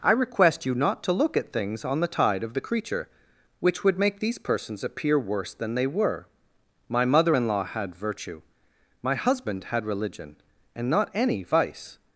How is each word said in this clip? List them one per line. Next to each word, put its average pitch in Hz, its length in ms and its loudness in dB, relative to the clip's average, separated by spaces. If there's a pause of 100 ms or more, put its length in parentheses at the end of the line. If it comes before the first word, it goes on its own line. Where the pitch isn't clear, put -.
I 175 80 4
request 202 540 4
you 131 80 0
not 143 300 0
to 180 100 0
look 240 240 2
at - 160 -2
things 110 320 -4
on 135 140 -2
the 170 80 0
tide 107 360 2
of 113 100 -8
the 131 80 -2
creature, 113 500 -4 (500)
which 180 240 0
would 185 160 4
make 202 200 2
these 226 180 -2
persons 110 460 -2
appear 147 360 0
worse 101 340 -4
than 113 220 -4
they 127 120 2
were. 143 400 -2 (600)
My 120 180 2
mother 156 300 4
in 123 140 2
law 101 180 0
had 92 300 -6
virtue, 92 480 -8 (600)
my 131 120 0
husband 127 500 -2
had 117 200 -2
religion, 98 520 -6 (380)
and 120 160 -4
not 196 240 0
any 190 280 -2
vice. - 560 -2 (160)